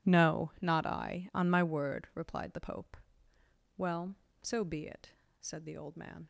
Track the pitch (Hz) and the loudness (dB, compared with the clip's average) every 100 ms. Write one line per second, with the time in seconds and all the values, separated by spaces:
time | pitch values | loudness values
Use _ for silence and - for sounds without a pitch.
0 | 190 175 160 160 156 - 180 160 - - | 8 8 8 4 -4 -4 0 0 0 -4
1 | - - 185 - 175 180 175 151 143 120 | -4 -6 -4 0 4 4 4 0 -2 -4
2 | - - 165 - 180 - - - - - | -8 -10 -8 -6 -6 -8 -8 -10 -10 -20
3 | - _ - _ _ _ _ - 185 170 | -20 _ -20 _ _ _ _ -6 -4 -2
4 | 180 196 _ _ - 233 180 156 - - | -6 -12 _ _ -6 -4 -2 -4 -8 -14
5 | - _ _ _ - 160 160 156 151 165 | -20 _ _ _ -12 -10 -10 -12 -12 -12
6 | - 170 | -14 -14